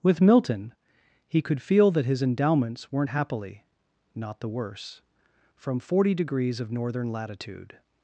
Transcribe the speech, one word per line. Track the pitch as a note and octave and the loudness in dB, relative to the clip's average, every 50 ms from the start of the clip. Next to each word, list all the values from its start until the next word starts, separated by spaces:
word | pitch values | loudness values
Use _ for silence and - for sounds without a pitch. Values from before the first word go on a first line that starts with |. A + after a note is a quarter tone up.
| - | 4
With | F3+ F3+ - | 2 4 6
Milton, | F#3 G3 A#3 B3 - - A#2 G2 G2+ A2+ _ _ _ _ _ _ _ _ _ _ _ _ | 6 8 8 6 4 2 -6 -6 -6 -14 _ _ _ _ _ _ _ _ _ _ _ _
he | - D#3+ | -2 -2
could | D3+ - D#3 C3 | 0 0 -4 -4
feel | - - F#3+ G#3 G#3 G3+ | 0 2 4 6 6 6
that | E3+ E3 B2 | 4 2 0
his | B2 C3+ B2+ | 0 0 0
endowments | C#3 B2+ B2 B2 C#3+ D3+ E3 D3 A#2+ A#2 A#2 - - _ | 0 0 0 2 2 2 2 2 2 0 -6 -10 -12 _
weren't | - C#3 C#3+ | -4 -2 -2
happily | B2 B2 D3 D3 _ C3+ A2 G2+ F#2+ G2+ G2+ _ _ _ _ _ _ _ _ _ _ _ | -2 -2 -4 -4 _ -6 -8 -8 -10 -14 -18 _ _ _ _ _ _ _ _ _ _ _
not | A#2 A2 A2 G#2+ _ | -10 -10 -10 -10 _
the | - | -8
worse | A2 G#2+ B2 A2+ G2+ G#2 - - - - - _ _ _ _ _ _ _ _ _ _ _ | -8 -6 -6 -8 -8 -10 -14 -16 -18 -20 -20 _ _ _ _ _ _ _ _ _ _ _
from | _ - C#3 C3 B2 | _ -6 -6 -6 -6
forty | - - F3 F#3+ G3 G3+ G3 | -4 0 0 2 2 2 0
degrees | E3+ F3 C#3 C#3 C3 B2+ B2 A#2+ A2+ | 0 -2 -2 -2 -2 -2 -2 -2 -4
of | B2 G#2+ | -6 -6
northern | A#2 A#2+ A#2+ A#2+ A#2 B2 A#2+ A#2 | -6 -4 -4 -4 -4 -4 -4 -4
latitude. | A2+ A2+ A2 G#2+ G#2 - - - F#2+ F#2 F#2 F#2+ - _ _ _ _ _ | -6 -6 -8 -10 -12 -14 -14 -14 -14 -16 -16 -20 -20 _ _ _ _ _